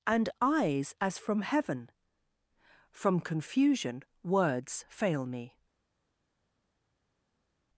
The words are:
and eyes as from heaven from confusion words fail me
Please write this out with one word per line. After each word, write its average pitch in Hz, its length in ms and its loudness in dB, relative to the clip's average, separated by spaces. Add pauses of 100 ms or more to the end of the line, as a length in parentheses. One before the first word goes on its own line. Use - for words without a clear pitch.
and 220 220 2 (120)
eyes 214 580 2
as 190 200 -2
from 214 220 -2
heaven 175 500 -2 (1000)
from 185 300 2
confusion 160 840 0 (200)
words 170 640 0
fail 151 380 -2
me 123 340 -10 (2250)